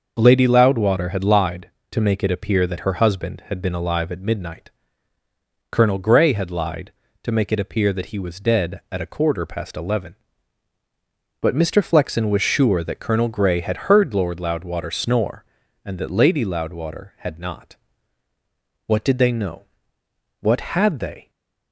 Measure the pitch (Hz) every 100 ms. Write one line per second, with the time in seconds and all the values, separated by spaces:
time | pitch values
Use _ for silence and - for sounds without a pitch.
0 | _ - 113 127 127 120 127 123 104 92
1 | 90 95 98 104 92 90 - _ _ -
2 | 104 98 95 90 - 95 90 87 95 92
3 | 113 92 90 90 - 95 90 87 87 85
4 | 85 90 98 110 85 82 - _ _ _
5 | _ _ _ _ _ _ _ - 110 98
6 | 95 123 165 104 90 87 80 85 90 _
7 | _ _ - 110 104 104 101 113 104 95
8 | - 104 90 87 113 113 87 92 _ 92
9 | 85 - 156 101 82 - 85 87 85 104
10 | 90 - _ _ _ _ _ _ _ _
11 | _ _ _ _ 110 127 170 - - 160
12 | - - 107 101 - - 131 90 82 76
13 | - 113 117 104 98 87 82 92 - 208
14 | 160 101 87 87 85 85 87 85 82 -
15 | - 120 107 - _ _ _ _ 104 92
16 | 73 95 143 165 104 87 80 85 80 73
17 | 101 _ 92 80 90 - - - _ _
18 | _ _ _ _ _ _ _ _ - 107
19 | - 127 123 117 98 - _ _ _ _
20 | _ _ _ _ 101 123 - 170 208 139
21 | 90 85 _ _ _ _ _